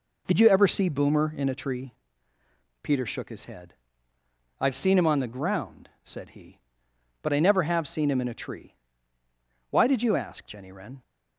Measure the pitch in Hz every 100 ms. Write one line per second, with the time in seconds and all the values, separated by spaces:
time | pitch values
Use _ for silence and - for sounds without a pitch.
0 | _ _ - 170 226 190 196 - 185 143
1 | 143 151 156 151 135 131 139 127 131 _
2 | _ _ _ _ _ _ _ _ - 139
3 | 120 - 117 110 - 98 87 _ _ _
4 | _ _ _ _ _ _ 135 - 190 190
5 | 165 143 123 127 165 196 95 80 85 _
6 | - - 92 104 87 - _ _ _ _
7 | _ _ 151 143 175 190 156 170 151 -
8 | 147 131 123 113 - 101 - _ _ _
9 | _ _ _ _ _ _ _ 151 240 254
10 | 233 160 95 - - 104 95 95 98 135
11 | _ _ _